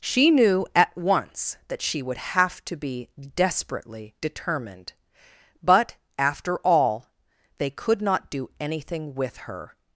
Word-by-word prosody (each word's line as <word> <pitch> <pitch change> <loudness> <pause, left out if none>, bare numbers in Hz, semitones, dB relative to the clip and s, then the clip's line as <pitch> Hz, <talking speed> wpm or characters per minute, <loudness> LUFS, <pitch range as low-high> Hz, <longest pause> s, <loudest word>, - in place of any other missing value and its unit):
She 285 +6 +5
knew 215 -10 +5
at 175 - +5
once 190 +3 -1
that - - -7
she 150 - -1
would 130 -1 -6
have 180 +7 +1
to 175 - -6
be 130 -5 -8 0.3
desperately 110 -12 -2
determined.... 130 - -6 0.7
But - - +5 0.2
after 145 +6 0
all 150 -10 +3 0.5
they 140 - -2
could 225 - -1
not 195 -3 -1
do 135 -3 -6
anything 155 0 -6
with 130 -2 -5
her. - - -12
155 Hz, 135 wpm, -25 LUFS, 130-185 Hz, 0.7 s, She